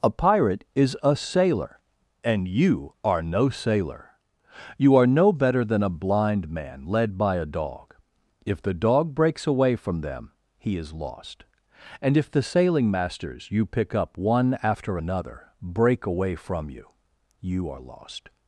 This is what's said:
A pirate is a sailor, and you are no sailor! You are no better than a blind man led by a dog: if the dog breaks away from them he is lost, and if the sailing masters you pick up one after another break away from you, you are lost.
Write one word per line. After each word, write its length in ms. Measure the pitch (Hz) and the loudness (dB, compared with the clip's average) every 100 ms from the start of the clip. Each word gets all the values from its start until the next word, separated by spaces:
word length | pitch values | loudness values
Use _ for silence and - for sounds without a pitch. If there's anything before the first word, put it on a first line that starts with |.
A 60 | 123 | 0
pirate 540 | - 175 208 117 92 _ | 2 2 4 2 0 _
is 240 | 139 135 - | 0 0 2
a 120 | 139 | 0
sailor, 640 | 147 - 185 185 117 - - _ _ _ _ | 0 0 2 2 0 -4 -12 _ _ _ _
and 240 | 120 110 92 | -2 0 0
you 480 | 101 185 92 - _ | 2 4 2 -4 _
are 180 | 110 87 | 0 0
no 280 | 82 92 135 | 0 2 0
sailor! 640 | - 117 107 80 - - _ _ _ _ - - - | 0 0 0 0 -8 -20 _ _ _ _ -20 -20 2
You 180 | 135 | 6
are 100 | 135 | 8
no 260 | 123 139 202 | 6 6 4
better 320 | 160 131 127 | 4 0 2
than 200 | 110 107 | 0 2
a 60 | 101 | 0
blind 600 | 82 95 101 107 104 80 | -2 0 0 2 -2 -4
man 360 | 80 69 65 73 | -8 -10 -12 -4
led 320 | 110 113 95 | -2 -2 0
by 160 | 104 | -2
a 100 | 90 | 0
dog: 480 | 78 80 73 - - - _ _ _ _ | -4 -6 -6 -10 -20 -20 _ _ _ _
if 200 | - 101 | -6 -4
the 100 | 101 | -4
dog 400 | 87 110 131 165 | 0 2 2 0
breaks 320 | 139 160 156 | 0 0 0
away 300 | - 131 131 | -2 2 2
from 260 | 117 - 85 | 0 -4 -4
them 300 | 73 64 57 _ _ _ | -6 -10 -14 _ _ _
he 180 | 113 | -4
is 160 | 92 76 | -4 -6
lost, 540 | 80 71 57 - - - _ _ _ - - | -10 -10 -10 -18 -20 -20 _ _ _ -20 -4
and 160 | 135 143 | 0 2
if 140 | 143 | 2
the 100 | 147 | -2
sailing 480 | - 175 180 160 113 | 0 2 2 2 2
masters 600 | 95 90 - 82 62 - | 0 -2 -6 -10 -12 -4
you 160 | 104 107 | -2 0
pick 260 | 120 104 | -2 -2
up 240 | 110 87 - | -2 -4 -2
one 400 | 98 120 127 131 | 0 2 2 0
after 340 | 107 104 - | -2 -2 -4
another 540 | 90 82 92 - - - _ | -6 -4 -4 -6 -16 -20 _
break 440 | 90 87 120 123 | -8 2 2 2
away 320 | 104 87 95 85 | -2 -2 -2 -4
from 320 | - 87 76 | -6 -6 -6
you, 220 | 62 - _ _ _ _ _ | -14 -20 _ _ _ _ _
you 280 | 92 92 85 | -4 -4 -4
are 120 | 65 | -8
lost. 480 | 64 - - - - _ | -16 -18 -16 -18 -18 _